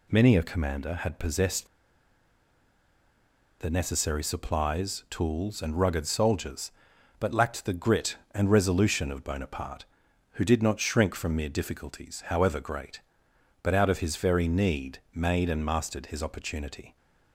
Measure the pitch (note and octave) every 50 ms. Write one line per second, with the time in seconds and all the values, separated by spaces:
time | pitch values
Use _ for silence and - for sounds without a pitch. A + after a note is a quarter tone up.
0 | _ _ G2+ G#2+ A#2 C3 A2+ F2 D#2+ - - E2+ D2+ C#2 C#2 C#2 C2+ D2+ F2 F2
1 | - F2 D2+ _ - E2+ D2 F#2+ F#2 F2 - - - _ _ _ _ _ _ _
2 | _ _ _ _ _ _ _ _ _ _ _ _ _ _ _ _ _ _ _ _
3 | _ _ _ _ _ _ _ _ _ _ _ _ - E2+ D#2+ F#2 E2+ - - -
4 | - E2 D2+ D2+ D2+ - - - - - E2+ D#2 D2+ D2+ D2+ F2 G2 G2 - -
5 | _ _ - - F2+ D#2+ D#2 D#2+ F#2 G#2+ G#2+ - - D#2+ D#2 F2 F#2 F#2 E2+ E2
6 | D2 - - - G#2+ A2+ A2 F2 - C#2+ C2+ - - - _ _ _ _ _ _
7 | _ _ _ _ A2+ G2+ - G#2 A#2 A#2+ - - - - F#2+ F2 - A2+ A2 E2
8 | - - - - _ _ - G2+ G2+ G2 G#2 G#2+ F2+ F#2+ F2+ F2+ G#2+ G#2 - -
9 | - C#2 C#2 C2+ C2 - C#2+ C#2 C2+ - - - - C2+ C#2 - - _ _ _
10 | _ _ _ _ _ _ _ - G2 F#2 A#2+ A2+ A2 A2 G#2 - - - - A#2+
11 | G#2+ F2+ - - - F2 D#2+ D#2 D2+ D2 - F2+ E2 - - - - D2 - -
12 | C#2+ D2 - - - - F2+ E2+ F#2 F#2+ D#2 C#2+ C2 - D2+ C#2+ C2 - - -
13 | _ _ _ _ _ _ _ _ _ _ _ _ - F2 F2 G2 G2+ F#2+ F2+ -
14 | - D#2 - - - F#2 F2+ F2 E2+ E2 E2+ F#2 G2+ F#2+ D#2 C#2 C2 C2+ - -
15 | _ _ _ E2+ E2+ F2 F2 F2+ F2+ F2 D#2+ D#2 D#2 D2+ D#2+ D#2+ - - - D#2+
16 | - - - D2 D#2 D#2 - - - - - D#2 C#2+ C#2+ - - - - _ _
17 | _ _ _ _ _ _